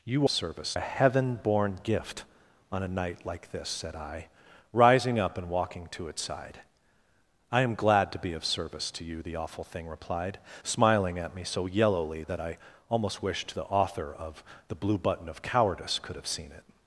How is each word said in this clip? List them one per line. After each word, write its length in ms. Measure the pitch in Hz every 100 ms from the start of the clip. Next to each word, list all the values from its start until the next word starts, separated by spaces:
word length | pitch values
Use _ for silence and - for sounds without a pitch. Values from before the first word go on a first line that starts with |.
"You 240 | - 135 139
service 480 | - 82 78 -
a 80 | -
heaven 600 | - - 135 131 131 117
born 380 | 110 104 101 92
gift 400 | - 101 - - - _ _ _ _
on 140 | 95
a 40 | 95
night 380 | 92 90 85 90
like 240 | 87 -
this," 180 | 87 76
said 280 | - 85 78
I, 320 | 76 80 - _ - - _
rising 460 | 113 120 131 127 117
up 180 | 92 -
and 120 | 87
walking 400 | 90 87 90 82
to 180 | - 82
its 160 | -
side. 380 | - 69 67 - - _ _ _ _ _ _ _ _
"I 120 | 120
am 120 | 127
glad 380 | 107 104 104 92
to 60 | 92
be 140 | 92
of 120 | 80
service 480 | - - 80 76 -
to 120 | -
you," 180 | 82 82
the 120 | 82
Awful 300 | 82 80 -
Thing 240 | 82 90 82
replied, 500 | 78 - 87 90 - - -
smiling 560 | - - 113 110 92 87
at 160 | 85
me 100 | 92
so 200 | 87 101
yellowly 600 | 92 98 110 92 78 80
that 180 | 80 87
I 160 | 82 82 - - _
almost 320 | 117 101 -
wished 320 | 98 87 -
the 100 | -
author 500 | - 101 95 - 73
of 300 | 71 80 78 - - _
the 80 | 82
Blue 220 | 101 101
Button 320 | 98 90 82
of 100 | 78
Cowardice 580 | - 123 107 82 78 -
could 180 | - -
have 100 | -
seen 260 | - 73
it. 140 | 80 _ _